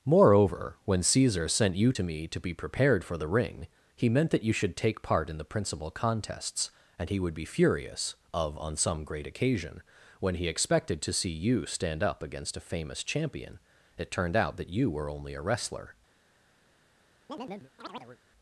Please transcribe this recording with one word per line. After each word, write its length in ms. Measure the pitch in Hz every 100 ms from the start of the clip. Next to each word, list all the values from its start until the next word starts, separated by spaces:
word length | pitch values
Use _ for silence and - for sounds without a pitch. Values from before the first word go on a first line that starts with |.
Moreover, 720 | - 175 160 101 101 - - -
when 180 | - 92
Caesar 440 | 87 131 131 92 78
sent 280 | - 104
you 180 | 90 120
to 140 | 127
me 240 | 90 78 80
to 100 | 87
be 160 | 90
prepared 480 | 85 78 - 139 101
for 140 | - 82
the 100 | 78
ring, 400 | 107 101 - - _ _ -
he 120 | 120
meant 220 | 123 160
that 140 | 165
you 80 | 110
should 240 | 101 98 -
take 260 | 110 -
part 260 | - 98 80
in 100 | 78
the 60 |
principal 460 | - 110 98 85 78
contests, 800 | - 117 113 - - - - - _ _ -
and 100 | 95
he 80 | 98
would 160 | 90
be 100 | 80
furious 720 | 78 - 170 78 62 - - - _
of, 240 | 87 78 76
on 180 | 78 76
some 260 | 104 80
great 240 | 76 76 71
occasion, 560 | - 127 113 80 - _ - - -
when 160 | 95 85
he 100 | 87
expected 560 | 82 - 165 - 85
to 100 | -
see 200 | 87 95
you 340 | 80 101 120 71
stand 340 | - 87 80
up 220 | 98 71
against 340 | 78 71 - -
a 40 |
famous 420 | - 87 76 -
champion, 560 | - 147 156 64 - - _ _ _ -
it 160 | 85
turned 240 | - 87 101
out 200 | 87 -
that 140 | 85
you 180 | 95 127
were 220 | 73 73
only 240 | 73 71
a 60 | 69
wrestler." 560 | 82 120 - - - - _ _ _ _ _ _ _ _ _ _ _ _ - 294 226 196 131 _ 247 190 120 117 _ _